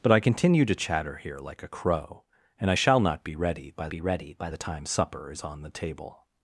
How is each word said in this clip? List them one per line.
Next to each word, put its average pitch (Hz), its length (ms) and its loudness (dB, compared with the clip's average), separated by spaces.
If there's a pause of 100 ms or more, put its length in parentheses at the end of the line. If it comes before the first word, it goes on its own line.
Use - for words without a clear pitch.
But 113 80 6
I 110 80 8
continue 151 460 4
to 101 80 2
chatter 78 440 -2
here 71 200 -10
like 69 240 -12
a - 60 -12
crow, - 560 -2 (360)
and 95 120 2
I 92 40 6
shall 131 260 4
not 82 220 2
be 78 140 -10
ready 82 340 -2
by 80 200 -8
be 82 140 -8
ready 85 320 -4
by 82 180 -8
the 76 80 -10
time 76 260 -8
supper - 480 -4
is - 100 -12
on 73 200 -10
the 76 80 -12
table." - 560 -10 (180)